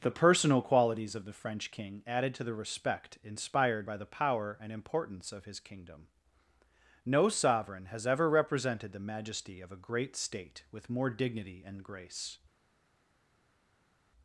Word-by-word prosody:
The 125 - +1
personal 160 -5 +7
qualities 115 -5 +4
of 110 -4 -9
the 105 - -12
French 105 -2 -7
King 105 -2 -11
added 125 +2 0
to 135 - -6
the 120 -2 -5
respect 110 0 -5
inspired 110 +1 0
by 105 0 -7
the 105 - -11
power 110 -8 -1
and 110 0 -11
importance 110 - -5
of 100 -2 -13
his 105 -1 -11
kingdom. 85 -6 -19 1.0
No 140 +10 +5
sovereign 100 - +2
has 115 +4 -9
ever 155 +6 +4
represented 130 -9 +1
the 100 - -11
majesty 110 -2 -7
of 90 +1 -16
a 95 -2 -16
great 120 +6 -3
state - - -6
with 110 +3 -15
more 130 +2 0
dignity 110 -7 -5
and 100 0 -13
grace. 95 -3 -9
110 Hz, 150 wpm, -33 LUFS, 100-125 Hz, 1.0 s, personal